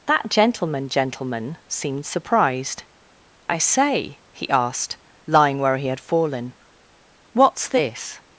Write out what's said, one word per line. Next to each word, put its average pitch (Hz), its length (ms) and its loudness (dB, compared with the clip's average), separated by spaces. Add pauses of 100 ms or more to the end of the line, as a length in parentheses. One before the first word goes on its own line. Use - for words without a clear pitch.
That 294 240 0
gentleman 160 580 2
gentleman 131 680 -2 (100)
seemed 143 400 -6
surprised. 139 800 -2 (640)
"I 170 100 -2
say," 254 640 0 (100)
he - 200 -12
asked, 123 480 -2 (280)
lying 151 320 4
where 135 200 2
he 139 100 -4
had 131 140 -2
fallen, 139 520 -2 (800)
"what's - 380 2
this?" 131 500 -4 (200)